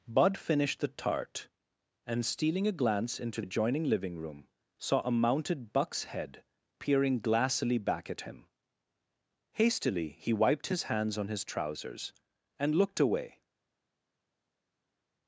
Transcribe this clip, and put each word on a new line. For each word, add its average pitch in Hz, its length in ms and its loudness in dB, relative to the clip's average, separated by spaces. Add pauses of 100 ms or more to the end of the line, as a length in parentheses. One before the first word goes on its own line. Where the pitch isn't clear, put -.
Bud 143 300 4
finished 143 440 0
the 143 80 0
tart - 640 -6 (580)
and, 117 180 -2
stealing 175 420 -2
a 208 60 0
glance 117 460 0
into 113 220 -4
adjoining 113 440 0
living 95 340 0
room, 76 300 -10 (300)
saw - 240 2
a 123 100 0
mounted 123 600 0
buck's - 320 0
head 76 380 -8 (360)
peering 135 420 2
glassily 120 580 2
back 95 320 -2
at - 120 -6
him. - 240 -14 (1040)
Hastily 98 680 0
he 117 140 0
wiped 110 320 2
his - 180 -2
hands 107 340 -2
on 101 100 -4
his 104 160 -4
trousers 76 680 -6 (460)
and 151 160 0
looked 190 260 0
away. 95 400 0 (1900)